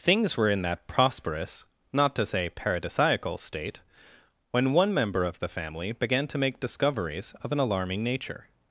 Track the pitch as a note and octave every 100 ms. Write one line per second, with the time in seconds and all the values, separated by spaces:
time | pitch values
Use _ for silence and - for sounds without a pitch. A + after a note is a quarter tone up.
0 | - G3+ G#3 - G#2+ G2 F2 F2 - -
1 | C3 - - D#2 E2 - - _ _ C#3
2 | C#3+ - G#2 F#2+ F2 - A2 F2 E2+ -
3 | D#3 A2+ F2 F2 - D#2+ E2+ - _ -
4 | - - _ _ _ B2 C3 D3 G3+ F#3
5 | A2 F#2 F2+ - F2 - D#2+ D#2+ F#2 A#2
6 | A#2 B2+ C#3+ C#3+ C3+ - B2 - C#3+ B2+
7 | E2+ D2+ - - A#2 C#3+ B2 G2 F#2 F#2+
8 | A#2 C3 - - - _ _